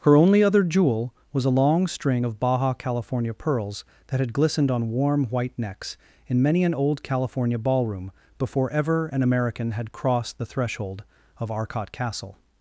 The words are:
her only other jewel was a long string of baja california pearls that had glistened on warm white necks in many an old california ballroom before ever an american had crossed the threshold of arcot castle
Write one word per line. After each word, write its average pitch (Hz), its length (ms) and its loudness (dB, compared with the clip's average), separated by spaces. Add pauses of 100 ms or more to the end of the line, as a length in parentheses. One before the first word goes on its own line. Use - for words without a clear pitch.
her 147 140 8
only 190 280 6
other 202 200 4
jewel 151 500 0 (180)
was 131 140 -2
a 131 60 4
long 143 340 4
string 127 400 -2
of 113 160 -4
baja 127 320 0
california 120 640 -4
pearls 107 500 -4 (240)
that 131 140 -2
had 120 100 -2
glistened 143 400 2
on 117 200 -2
warm 143 340 0
white 123 320 -4
necks 104 400 -8 (300)
in 127 140 2
many 165 220 2
an 170 100 0
old 143 300 -2
california 123 540 -2
ballroom 110 520 -2 (280)
before 131 320 -2
ever 156 380 0
an 135 140 -2
american 123 500 0
had 113 200 -6
crossed 123 480 -4
the 117 80 -6
threshold 104 580 -6 (360)
of 113 100 -6
arcot 110 420 -6
castle 107 460 -8 (240)